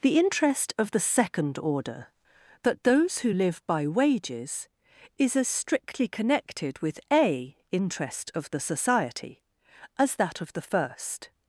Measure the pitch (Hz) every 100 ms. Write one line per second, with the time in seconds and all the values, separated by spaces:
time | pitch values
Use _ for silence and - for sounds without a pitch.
0 | 269 311 381 - 294 269 - - 208 -
1 | - - 208 - 147 135 156 143 - 117
2 | - _ _ _ _ _ 247 - 254 269
3 | 349 - 240 185 185 165 - 160 147 185
4 | 294 240 - 120 127 - - _ _ _
5 | - - 262 269 247 - - - - -
6 | 247 - 226 294 - - 143 - 156 -
7 | _ 302 254 131 127 _ _ 185 190 -
8 | 139 - - 165 - 147 - 156 - 247
9 | 131 - - - _ _ _ - - -
10 | 269 - 175 - 165 170 - 190 131 -
11 | - - - _